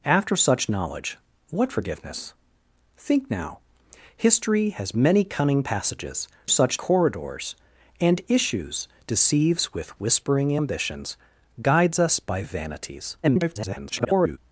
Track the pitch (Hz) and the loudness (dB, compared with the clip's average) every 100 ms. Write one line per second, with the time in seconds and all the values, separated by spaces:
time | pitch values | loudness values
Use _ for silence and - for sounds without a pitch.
0 | 151 175 202 185 - 127 - 101 85 71 | 4 2 2 0 2 2 0 -2 -4 -6
1 | - - _ _ _ 170 262 - 92 78 | -10 -14 _ _ _ -2 -2 -2 -4 -8
2 | - 62 - _ _ _ _ _ _ _ | -10 -12 -14 _ _ _ _ _ _ _
3 | - 285 269 95 - - _ _ _ - | -2 -2 0 -6 -6 -12 _ _ _ -20
4 | - _ 226 - - 214 214 - 98 113 | -20 _ 2 2 2 0 0 -4 -4 4
5 | 139 202 196 - 143 139 135 101 - - | 6 6 2 0 2 2 0 -2 -2 -6
6 | 71 - - _ - - 131 - - 185 | -8 -8 -10 _ -2 2 2 0 0 2
7 | 160 90 71 67 - - _ _ _ _ | 2 0 -10 -10 -12 -14 _ _ _ _
8 | 170 180 - 247 - 101 71 - - _ | 2 2 2 0 0 -4 -6 -10 -12 _
9 | - 110 - 147 160 165 - 87 - - | -6 0 2 4 2 2 -2 -6 -10 -6
10 | 113 - - 139 143 147 147 156 - 143 | -2 -2 0 0 2 0 -2 -4 -6 -8
11 | - - _ _ _ - 123 156 175 170 | -10 -14 _ _ _ -4 2 4 4 2
12 | 165 - - 92 95 90 78 71 - 69 | 0 0 -4 -6 -4 -8 -8 -10 -12 -12
13 | - - 156 135 165 - - - - - | -14 -2 2 2 0 -4 -8 -8 -8 -4
14 | - 190 165 - _ | 0 2 2 -2 _